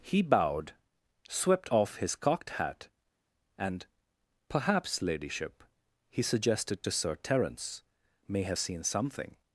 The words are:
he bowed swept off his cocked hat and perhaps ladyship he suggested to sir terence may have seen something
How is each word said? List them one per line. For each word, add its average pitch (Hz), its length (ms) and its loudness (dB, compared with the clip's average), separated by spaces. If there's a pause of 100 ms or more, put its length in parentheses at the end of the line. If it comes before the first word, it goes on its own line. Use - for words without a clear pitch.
he 196 200 2
bowed 80 520 2 (560)
swept - 420 2
off 107 260 4
his - 180 -2
cocked - 360 0
hat - 360 -4 (720)
and 92 300 -4 (640)
perhaps 175 520 0
ladyship 78 640 -4 (480)
he 127 100 -2
suggested 107 640 0
to - 80 -2
sir 80 240 -2
terence - 720 -2 (420)
may 98 160 -2
have 92 160 -2
seen 85 260 -4
something - 540 -4 (180)